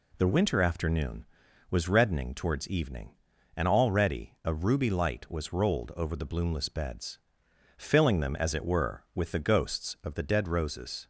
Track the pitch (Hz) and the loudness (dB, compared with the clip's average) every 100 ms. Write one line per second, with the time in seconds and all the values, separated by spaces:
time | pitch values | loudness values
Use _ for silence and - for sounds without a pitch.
0 | _ - 92 131 202 104 90 85 80 82 | _ 0 4 4 4 4 2 2 0 2
1 | 67 55 - _ _ _ _ 90 82 104 | 0 -6 -14 _ _ _ _ 0 4 4
2 | 117 78 64 65 87 73 - 90 65 62 | 4 0 -4 -4 -2 -2 -4 -4 -4 -8
3 | 50 _ _ _ _ - 87 104 123 98 | -12 _ _ _ _ -2 2 4 4 4
4 | 101 62 55 _ 82 78 92 139 127 92 | 2 0 -8 _ -4 0 0 2 2 0
5 | 82 58 - 80 - 87 104 73 58 - | 0 -4 -8 -8 -4 0 0 0 -4 -6
6 | 80 76 71 82 85 78 - - 69 58 | -4 -4 -4 -2 -2 -2 -4 -6 -6 -8
7 | - - _ _ _ _ _ _ - 147 | -14 -16 _ _ _ _ _ _ 2 4
8 | 147 90 69 73 78 78 87 87 60 50 | 4 2 0 -2 -2 -2 -2 0 0 -6
9 | _ 95 85 87 80 104 - - - - | _ -6 -4 -2 2 2 2 -8 -10 -10
10 | 87 80 73 104 95 85 78 62 62 - | -8 -6 0 0 0 -2 -2 -6 -12 -12